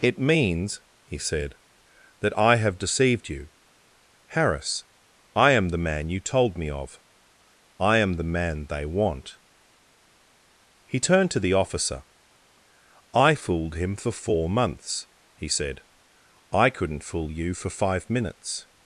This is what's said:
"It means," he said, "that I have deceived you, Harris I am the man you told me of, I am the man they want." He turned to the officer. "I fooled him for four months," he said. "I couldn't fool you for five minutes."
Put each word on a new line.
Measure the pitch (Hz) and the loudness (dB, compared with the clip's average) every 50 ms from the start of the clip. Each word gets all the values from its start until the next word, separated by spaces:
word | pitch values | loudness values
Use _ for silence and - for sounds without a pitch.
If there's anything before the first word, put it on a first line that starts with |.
"It | - 123 120 | 2 2 2
means," | - 131 143 165 160 131 95 85 82 92 104 - - _ _ _ _ _ | 2 2 2 4 4 4 2 2 0 -2 -4 -6 -12 _ _ _ _ _
he | _ - 71 | _ -10 -8
said, | - - 80 76 71 71 - _ _ _ _ _ _ _ _ _ - - _ _ | -6 -4 -2 -2 -4 -6 -10 _ _ _ _ _ _ _ _ _ -20 -20 _ _
"that | - 104 - | -4 -2 2
I | 95 107 113 120 | 4 4 6 6
have | 113 110 107 90 90 | 4 4 0 0 -2
deceived | 101 - - - 131 127 123 107 - - | -4 -4 2 2 4 4 2 0 -2 -10
you, | 76 69 69 73 _ _ _ _ _ _ _ _ _ _ _ _ _ _ _ | -10 -10 -12 -16 _ _ _ _ _ _ _ _ _ _ _ _ _ _ _
Harris | _ - 160 160 117 80 69 - - - - - _ _ _ _ _ _ _ _ _ _ | _ -2 0 2 2 2 0 -4 -6 -8 -8 -10 _ _ _ _ _ _ _ _ _ _
I | 101 123 143 | 4 4 6
am | 135 113 95 87 | 6 4 2 0
the | 82 | 0
man | 85 85 80 76 76 76 80 | -2 -2 -2 -2 -2 -4 -4
you | 90 95 | -6 -6
told | - - - 131 123 117 87 | -6 -2 0 2 2 2 0
me | 87 80 76 | -4 -6 -6
of, | 71 71 67 - - - _ _ _ _ _ _ _ _ _ _ _ _ _ _ _ - | -6 -6 -8 -12 -14 -20 _ _ _ _ _ _ _ _ _ _ _ _ _ _ _ -2
I | 92 104 110 113 | 2 4 4 4
am | 107 95 90 | 4 2 0
the | 82 82 | -2 -2
man | 82 82 87 87 85 78 76 73 | -2 -2 -2 -2 -2 -2 -4 -6
they | - 76 73 73 | -6 -6 -6 -6
want." | 76 82 98 107 95 73 65 - - - _ _ _ _ _ _ _ _ _ _ _ _ _ _ _ _ _ _ _ _ _ _ _ _ _ _ _ _ _ _ | -4 -2 0 0 0 -2 -4 -12 -16 -20 _ _ _ _ _ _ _ _ _ _ _ _ _ _ _ _ _ _ _ _ _ _ _ _ _ _ _ _ _ _
He | _ - 127 | _ -6 -4
turned | - - 180 190 190 175 | 2 2 4 4 2 2
to | - 123 | 0 0
the | 95 92 92 | 0 2 2
officer. | 95 92 - - - - - - 65 - _ _ _ _ _ _ _ _ _ _ _ _ _ _ _ _ _ _ - _ _ - | 2 2 0 -2 -4 -4 -4 -4 -8 -12 _ _ _ _ _ _ _ _ _ _ _ _ _ _ _ _ _ _ -20 _ _ 2
"I | 117 135 156 156 | 4 6 6 4
fooled | - - - 90 82 80 82 80 | 2 0 -2 -2 0 -2 -4 -4
him | 85 90 92 101 | -4 -4 -4 -4
for | 101 - 120 | -4 -4 -6
four | 107 - - - 87 82 80 85 | -6 -4 -2 0 0 0 0 0
months," | 98 120 123 101 - - - - - - - _ _ _ _ _ _ | 0 0 0 0 -2 -8 -10 -8 -8 -8 -10 _ _ _ _ _ _
he | _ - | _ -6
said. | 71 - - 76 69 67 - - _ _ _ _ _ _ _ _ _ _ _ _ _ | -4 -2 -2 -2 -4 -6 -10 -16 _ _ _ _ _ _ _ _ _ _ _ _ _
"I | - 95 117 131 | 2 4 4 4
couldn't | - - 95 78 76 71 - | 2 0 -4 -4 -4 -8 -10
fool | - - 85 80 78 | -6 -6 -6 -4 -4
you | 78 80 82 87 92 | -6 -4 -4 -4 -4
for | - - 92 | -4 -6 -10
five | - - 104 95 92 90 - - | -4 -2 0 0 0 -2 -2 -2
minutes." | 113 127 113 85 - _ - - - - - _ _ _ _ | -2 -2 -2 -4 -8 _ -12 -12 -12 -12 -14 _ _ _ _